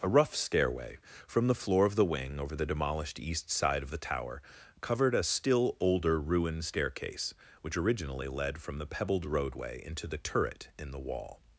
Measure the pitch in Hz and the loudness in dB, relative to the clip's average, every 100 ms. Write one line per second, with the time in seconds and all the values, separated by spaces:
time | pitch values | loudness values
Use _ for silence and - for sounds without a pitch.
0 | 95 131 151 - - 85 65 62 58 - | 6 4 4 -2 0 2 2 0 -8 -12
1 | - - - 117 123 123 - 95 104 104 | -18 -20 -2 2 2 2 4 6 6 6
2 | 92 73 65 71 71 76 78 76 73 78 | 4 2 -2 -4 -4 -2 -2 0 0 0
3 | 78 - 80 82 - - 71 71 69 82 | -4 -6 -4 -4 -2 0 2 0 -4 -8
4 | - 65 60 62 - - - - - 120 | -4 -4 -6 -10 -14 -20 -20 -14 -4 2
5 | 135 120 90 - 135 123 123 - 92 92 | 4 4 0 0 2 4 2 2 4 4
6 | 82 80 73 87 82 80 76 - 69 - | 4 2 2 2 2 -2 -4 -2 -2 -4
7 | - - - - - - - - 92 117 | -8 -6 -8 -8 -20 -12 -4 0 2 0
8 | 73 67 67 67 69 71 - 73 71 - | -2 -4 -4 -2 -4 -4 -8 -6 -6 -4
9 | 98 98 80 76 69 64 62 60 - 82 | 0 0 2 0 0 -4 -8 -8 -8 -8
10 | - 78 - 120 71 - - - 73 67 | -6 -6 -2 0 0 -2 -16 -12 -10 -8
11 | 64 62 52 - - | -6 -6 -8 -14 -20